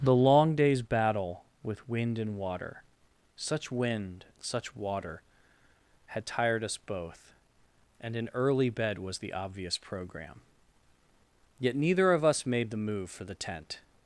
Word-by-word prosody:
The 130 -2 +7
long 145 +5 +8
day's 140 -3 +5
battle 110 -6 0 0.2
with 105 -1 -8
wind 115 0 -1
and 110 -2 -3
water 95 -2 -6 0.6
such 155 -1 -3
wind 110 -7 -3
such - - -5
water! 100 -2 -5 0.9
had - - -7
tired 115 -1 +1
us 110 - -3
both, 85 -5 -8 0.8
and 115 0 -7
an 115 0 -3
early 130 0 +3
bed 110 -3 -1
was 95 +1 -6
the - - -9
obvious 95 -1 -4
program. 95 -2 -11 1.2
Yet 125 0 +1
neither 185 +5 +5
of 160 -2 +3
us 150 -3 +4
made 120 -3 0
the 115 - -5
move 105 -4 -4
for - - -11
the - - -10
tent. - - -8
115 Hz, 145 wpm, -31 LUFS, 100-130 Hz, 1.2 s, long